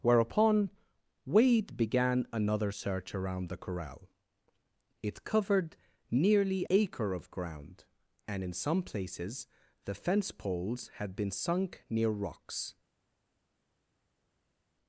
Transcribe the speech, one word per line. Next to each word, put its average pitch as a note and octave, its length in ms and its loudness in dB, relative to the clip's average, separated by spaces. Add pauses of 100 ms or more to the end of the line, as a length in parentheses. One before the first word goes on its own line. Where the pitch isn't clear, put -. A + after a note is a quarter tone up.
Whereupon G3+ 680 4 (540)
Wade A3 520 4
began B2 560 2
another G#2+ 380 0
search F#2+ 460 -4
around F#2 340 -4
the F2+ 80 -6
corral. F2 520 -8 (920)
It - 220 -6
covered G3 520 0 (340)
nearly F#3+ 600 2
acre F3+ 420 2
of F2+ 180 -6
ground, E2 540 -8 (420)
and G2 160 -4
in F2+ 100 -4
some F3 300 -2
places G2 640 -6 (380)
the G2 100 -4
fence G3 360 0
poles F#2+ 640 -4
had G2+ 200 -8
been G2+ 160 -2
sunk F#3 580 -4
near A2+ 200 2
rocks. - 640 -6 (2250)